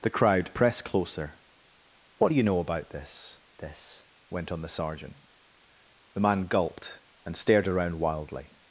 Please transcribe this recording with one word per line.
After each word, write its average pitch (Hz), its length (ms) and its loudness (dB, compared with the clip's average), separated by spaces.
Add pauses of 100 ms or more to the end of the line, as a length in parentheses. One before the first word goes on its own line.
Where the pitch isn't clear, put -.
The 113 80 0
crowd 95 440 4
pressed - 320 2
closer. 80 540 -2 (760)
"What 208 120 4
do 165 80 2
you 131 80 4
know 98 160 4
about 82 320 -4
this - 500 -8 (180)
this?" - 480 -12 (240)
went 87 220 -6
on 82 100 -6
the 82 60 -8
sergeant. 78 480 -6 (960)
The 98 60 -2
man 98 260 2
gulped - 560 -2 (220)
and 82 120 -6
stared 104 300 4
around 87 320 0
wildly. 78 600 -6 (100)